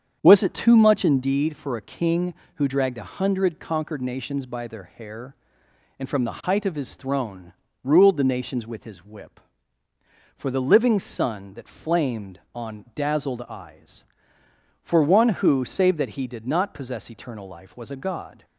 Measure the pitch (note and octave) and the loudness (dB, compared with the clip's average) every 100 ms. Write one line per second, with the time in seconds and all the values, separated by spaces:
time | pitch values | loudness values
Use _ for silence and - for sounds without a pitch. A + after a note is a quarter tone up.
0 | _ _ D#3+ G3 F#3+ - - A#3 G#3+ G#3+ | _ _ 8 8 6 2 6 6 6 4
1 | E3+ C3+ C3 C#3 D#3 D3+ C#3 A#2 - - | 2 2 0 0 -2 -4 -6 -6 -8 -2
2 | E3+ E3+ F3+ - _ - C#3 C3+ C3 A#2 | 0 0 -2 -6 _ -4 -2 0 -2 -4
3 | G2 - G3 F#3+ F#3+ D#3 - D#3 D3+ C#3+ | -14 -4 -2 2 0 -2 -4 -4 -2 -6
4 | B2+ B2+ - C#3 B2 A#2+ A#2+ A2 F2+ - | -4 -6 -4 -6 -6 -8 -8 -10 -14 -14
5 | A2 A2 C3 _ _ _ _ _ _ _ | -12 -12 -14 _ _ _ _ _ _ _
6 | C3 C3+ A#2+ F2 - G3+ G3 D3+ C3 - | -2 0 -2 -2 -2 0 0 -4 -8 -8
7 | C3+ C#3 A2+ F#2+ F2 _ _ _ C3 D#3+ | -4 -2 -4 -10 -18 _ _ _ 4 6
8 | G3 D#3 C3 B2+ B2 B2+ A2 A2 A#2 F#2 | 6 6 0 0 -4 -6 -6 -10 -12 -16
9 | F#2+ G#2+ E2 _ _ _ _ _ _ _ | -16 -16 -16 _ _ _ _ _ _ _
10 | _ _ _ _ C3+ C3 C3 G#3 A#3+ G#3 | _ _ _ _ -4 -2 4 4 6 2
11 | - - C3+ G#2 G2 F#2+ - - D#3 E3+ | -2 -2 -2 -2 -12 -16 -18 -12 -2 0
12 | C#3+ A2+ G2 F2+ _ A#2+ A2+ G#2+ - - | 0 -4 -8 -14 _ -10 -10 -10 -14 -6
13 | C#3+ D3+ C#3+ A#2+ A#2 G#2+ E2 D#2 - - | -2 -2 -4 -8 -10 -14 -14 -20 -20 -20
14 | _ _ _ _ _ _ _ _ - E3+ | _ _ _ _ _ _ _ _ 0 2
15 | D3 G3+ A#3+ F3 F3+ C#3 B2 - F#3 D#3+ | 4 4 4 2 2 2 -2 0 0 2
16 | B2 C3+ B2+ A#2+ A2+ D#3+ G3 - B2 A#2 | -4 -4 -8 -6 -2 -2 -2 -6 -8 -8
17 | - A2 - A2 F#2+ E2+ F#2 - A2+ C#3 | -10 -14 -12 -12 -12 -14 -16 -14 -12 -6
18 | F#3 D#3+ E2 - _ | -6 -6 -10 -18 _